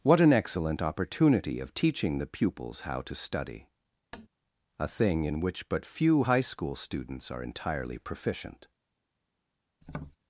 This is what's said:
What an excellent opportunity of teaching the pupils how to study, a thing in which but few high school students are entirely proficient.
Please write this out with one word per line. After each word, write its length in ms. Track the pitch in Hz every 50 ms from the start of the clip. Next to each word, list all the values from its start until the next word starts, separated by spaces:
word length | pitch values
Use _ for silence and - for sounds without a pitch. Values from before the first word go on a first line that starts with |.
| _
What 160 | 127 165 165
an 140 | 170 151 135
excellent 480 | 113 98 - - 92 80 78 78 -
opportunity 760 | 87 78 - - 92 - - - 160 151 131 95 - - 62 62
of 160 | 65 - _
teaching 420 | - - 160 143 - - 85 71
the 80 | 71 73
pupils 560 | - - - - 92 - - 62 58 55 -
how 220 | - - 65 65 65
to 100 | - 73
study, 540 | - - - - 80 67 69 57 55 - _ _ _ _ _ _ _ _ _ - - - _ _ _ _ _ _ _ _ _ _ -
a 80 | 78
thing 380 | - - - 117 101 82 80 78
in 160 | 73 73 78
which 260 | 85 92 87 - -
but 200 | _ 90 80 -
few 380 | - - - 160 160 160 147
high 180 | 123 123 127 127
school 340 | 127 - - - 87 73 69
students 560 | - - - - 71 64 64 67 64 - -
are 140 | 64 62 64
entirely 560 | 60 - - - 87 80 69 64 62 62 57
proficient. 680 | _ - - - - 113 95 - - - - _ - _ _ _ _ _ _ _ _ _ _ _ _ _ _ _ _ _ _ _ _ _ _ _ - - - 71 76 - _ _ _